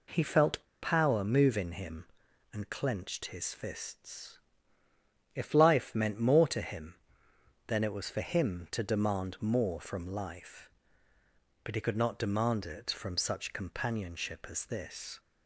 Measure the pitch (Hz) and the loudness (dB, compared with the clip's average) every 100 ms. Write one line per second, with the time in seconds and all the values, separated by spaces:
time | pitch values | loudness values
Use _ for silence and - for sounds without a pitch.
0 | - - 151 156 151 - _ _ - 165 | -2 -2 4 4 4 2 _ _ 0 4
1 | 151 110 101 131 139 104 87 82 87 82 | 4 4 4 6 6 4 -4 -6 -8 -10
2 | - - _ _ _ 107 101 - 139 101 | -12 -20 _ _ _ -8 -6 -2 -2 -2
3 | 90 - - 90 - - 98 - - - | -4 -10 -10 -8 -8 -6 -8 -8 -12 -14
4 | - - - - _ _ _ _ _ _ | -16 -16 -16 -20 _ _ _ _ _ _
5 | _ _ _ - - 151 160 143 - 113 | _ _ _ -8 2 6 8 6 2 -2
6 | 110 104 117 151 156 113 87 90 78 - | -2 2 6 6 6 0 -4 -8 -10 -16
7 | _ _ _ _ _ _ - 110 107 101 | _ _ _ _ _ _ -2 0 0 -2
8 | - - 92 170 131 87 87 - 104 107 | -6 -6 0 2 2 -2 -4 -4 0 2
9 | 104 98 92 - 107 123 104 87 - 95 | 2 2 -2 -4 0 2 2 -2 -6 -6
10 | 90 101 95 90 - - - _ _ _ | -4 -4 -6 -8 -16 -20 -20 _ _ _
11 | _ _ _ _ _ _ - 107 117 107 | _ _ _ _ _ _ -6 -4 -2 0
12 | 117 - 104 104 117 113 87 82 - - | 0 0 -2 2 2 0 -4 -8 -8 -8
13 | 98 90 - 98 - - 92 - 120 113 | -6 -4 -4 -4 -6 -8 -10 -6 -4 -4
14 | 90 85 - 85 - 87 - 113 78 - | -6 -8 -8 -8 -10 -10 -8 -8 -8 -12
15 | - - _ _ | -12 -14 _ _